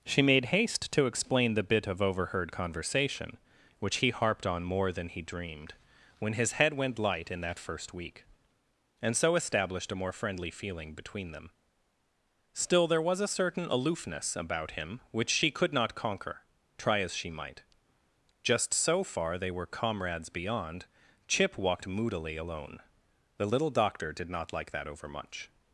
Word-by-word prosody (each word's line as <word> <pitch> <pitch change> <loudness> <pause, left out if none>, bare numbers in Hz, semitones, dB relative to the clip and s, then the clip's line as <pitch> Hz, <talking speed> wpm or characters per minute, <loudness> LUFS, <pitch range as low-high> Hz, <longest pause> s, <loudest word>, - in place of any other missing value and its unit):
She 140 - +5
made 135 -2 +8
haste 200 - +2
to 150 - +6
explain 120 0 +3
the 110 0 +2
bit 110 +3 +2
of 95 -1 -3
overheard 95 -3 0
conversation, 90 - -1 0.4
which 100 - 0
he 130 -2 +5
harped 110 -3 0
on 85 -3 -1
more 95 +1 0
than 85 0 -7
he 85 - -8
dreamed, 80 -2 -10 0.5
when 110 +1 -2
his 115 0 +2
head 150 0 +6
went 130 -4 -2
light 95 -6 0
in 90 -1 -6
that 85 0 -5
first - - -8
week, 85 -1 -11 0.8
and 115 +1 +1
so 165 +4 +5
established 95 - 0
a 95 - -5
more 95 0 -3
friendly 90 -7 -4
feeling 80 -4 -9
between 95 +1 -10
them. 75 - -14 1.0
Still, 175 -1 +5
there 165 -1 +4
was 180 +3 +1
a 205 - +1
certain 180 -2 0
aloofness 160 +5 -1
about - - -4
him 95 +11 -7
which 115 +1 -1
she 165 -4 +6
could 175 0 +1
not 115 -4 +2
conquer, 105 -5 -5 0.4
try - - +3
as - - -2
she 85 - -3
might. 80 -1 -10 0.8
Just - - +4
so 175 +4 +4
far 85 - -3
they 95 -1 -3
were 90 0 -5
comrades 90 -8 -3
beyond, 90 -2 -5 0.4
Chip 195 -7 +4
walked 95 0 -1
moodily 95 -6 -3
alone. 80 -2 -9 0.6
The 100 - 0
Little 130 +9 +2
Doctor 110 - +1
did 90 +3 -8
not 85 -2 -6
like - - -6
that 70 - -5
overmuch. 75 0 -11
100 Hz, 170 wpm, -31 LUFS, 85-125 Hz, 1.0 s, made